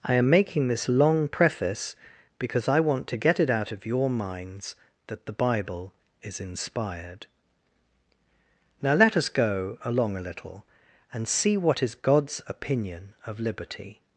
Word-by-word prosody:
I 125 - +1
am 125 +1 +4
making 170 -6 +4
this 120 +1 -2
long 150 +4 +4
preface 155 +1 0 0.4
because 125 -2 -3
I 135 +3 +4
want 145 -4 +1
to 120 - -4
get 160 +11 +3
it 160 -6 +3
out 110 -2 -1
of 105 -1 -11
your 130 +4 0
minds 95 -4 -7 0.3
that - - -11
the - - -8
bible 100 -6 -2 0.3
is - - -9
inspired. 90 -1 -7 1.6
Now 140 0 +2
let 220 +1 +7
us 160 - +2
go 100 -6 -1
along 120 -4 0
a 95 - -7
little 90 -2 -12 0.5
and 115 0 -6
see 210 - +3
what 155 -8 +1
is 120 -2 -1
God's 145 +1 +2
opinion 100 -7 -6
of 110 0 -10
liberty. 115 -1 -8
120 Hz, 155 wpm, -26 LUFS, 100-145 Hz, 1.6 s, let